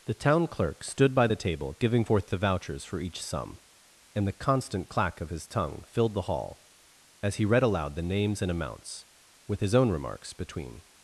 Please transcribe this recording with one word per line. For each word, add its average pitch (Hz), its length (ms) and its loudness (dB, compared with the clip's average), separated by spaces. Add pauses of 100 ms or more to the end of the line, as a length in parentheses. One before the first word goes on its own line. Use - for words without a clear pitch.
The - 80 -2
town 156 340 2
clerk - 360 -2
stood 135 300 4
by 127 140 6
the 113 100 4
table 73 440 -4
giving 117 260 2
forth 107 240 2
the 95 120 -2
vouchers 90 460 -2
for 90 160 -6
each 85 220 -6
sum, 58 380 -6 (540)
and 101 120 2
the 98 60 0
constant 127 560 -2
clack 95 320 -2
of 80 100 -8
his 82 180 -8
tongue - 400 -4
filled 113 280 0
the 98 80 0
hall, 60 460 -6 (540)
as 101 140 -2
he 110 80 2
read 110 180 6
aloud 80 320 0
the 82 80 -4
names 101 400 0
and 90 80 0
amounts, - 560 -6 (400)
with 104 140 -4
his 101 140 2
own 127 160 6
remarks 65 420 -6
between. 69 500 -10 (220)